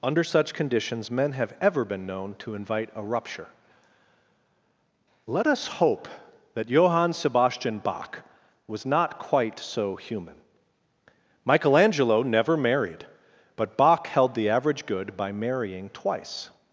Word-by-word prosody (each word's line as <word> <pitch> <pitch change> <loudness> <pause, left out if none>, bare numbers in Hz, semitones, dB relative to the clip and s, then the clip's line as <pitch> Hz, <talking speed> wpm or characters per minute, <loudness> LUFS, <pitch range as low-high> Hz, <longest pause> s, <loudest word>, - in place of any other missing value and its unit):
Under 170 +2 +2
such 160 -2 +1
conditions 120 -5 -3
men 135 +4 0
have 130 -3 -4
ever 200 +1 +3
been 95 -2 -7
known 95 +1 -8
to 110 -3 -9
invite 110 +2 -5
a 110 - -9
rupture 115 +2 -6 1.8
let - - -1
us - - +2
hope - - 0 0.5
that 110 +2 -5
Johann 170 +2 +5
Sebastian 125 -8 0
Bach - - -6 0.5
was - - -9
not - - +1
quite - - 0
so 100 -2 -4
human. 95 -5 -10 1.1
Michelangelo 140 - +5
never 130 +6 +2
married, 120 -5 0 0.5
but - - -4
Bach 165 0 +6
held 130 -3 +3
the 110 -3 -1
average 145 +6 0
good 95 +2 -6
by 100 -1 -3
marrying 105 -3 -5
twice. - - -6
120 Hz, 130 wpm, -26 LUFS, 105-150 Hz, 1.8 s, Bach